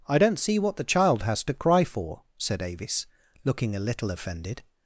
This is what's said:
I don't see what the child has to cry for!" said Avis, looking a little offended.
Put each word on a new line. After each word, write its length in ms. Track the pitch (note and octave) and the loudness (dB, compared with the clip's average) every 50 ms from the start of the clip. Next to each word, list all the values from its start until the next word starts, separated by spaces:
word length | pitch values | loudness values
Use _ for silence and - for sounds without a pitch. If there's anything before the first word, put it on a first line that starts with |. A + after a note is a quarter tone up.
| _ | _
I 100 | - C#3+ | 0 2
don't 220 | D#3 G3+ A3+ G#3 - | 4 4 4 4 2
see 180 | - - G#3+ | 2 2 2
what 200 | G#3+ G3 G#3 G3 | 2 0 0 -2
the 60 | - B2+ | -4 -4
child 400 | - - F3+ F#3+ F#3 C3+ G#2+ F2+ | 0 2 4 4 4 4 2 0
has 200 | A2+ G#2+ - - | 0 0 0 0
to 100 | - C3+ | -2 -4
cry 300 | - - E3 F3 F#3 F3 | 0 2 4 6 6 4
for!" 400 | - - A2 F2 D#2+ - - _ _ _ _ | 2 -2 -8 -8 -8 -10 -12 _ _ _ _
said 240 | - - G#2+ F2 F#2 | -2 0 0 -2 -4
Avis, 420 | F2+ F2 E2 G2+ - - - - - _ _ _ _ _ _ _ | -8 -8 -10 -6 -2 -2 -2 -2 -4 _ _ _ _ _ _ _
looking 300 | C#3 B2+ - B2 A2 G2+ | -4 -2 -2 -4 -4 -4
a 100 | G2 G2+ | -4 -4
little 240 | A2+ A#2 - A#2 G2+ | -6 -4 -4 -4 -6
offended. 540 | F2+ - - F#2+ F2 E2 E2 F#2 A#2 - - _ _ _ _ | -6 -6 -8 -10 -10 -8 -8 -10 -10 -12 -14 _ _ _ _